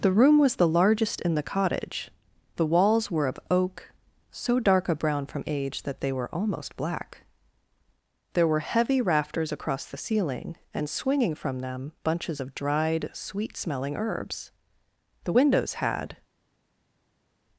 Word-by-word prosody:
The 195 - +4
room 270 +10 +8
was 275 -4 +5
the 175 - +5
largest 205 +7 +3
in 170 -2 0
the 150 - +1
cottage; 195 +5 -2 0.5
the 165 - +2
walls 200 +8 +4
were 155 -5 +1
of 130 - -3
oak 185 +1 0 0.4
so 245 0 0
dark 190 -6 +3
a 165 - +2
brown 150 -2 -1
from 145 0 -7
age 140 -2 -3
that 140 - -6
they 135 - -1
were 130 -2 -4
almost 205 +5 -3
black; - - -6 1.1
there 170 -2 +4
were 155 0 +1
heavy 245 +3 +2
rafters 155 -3 0
across 135 -3 -3
the 140 - -11
ceiling 170 - -2 0.2
and 150 - -3
swinging 265 - +1
from 135 -4 -5
them 130 +3 -7
bunches 160 -2 -2
of 135 0 -7
dried, 155 +3 0
sweet 210 +3 -5
smelling 140 -3 -3
herbs. 220 +1 -4 0.7
The - - -1
windows 265 +2 +4
had - - -3
165 Hz, 150 wpm, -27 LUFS, 145-210 Hz, 1.1 s, room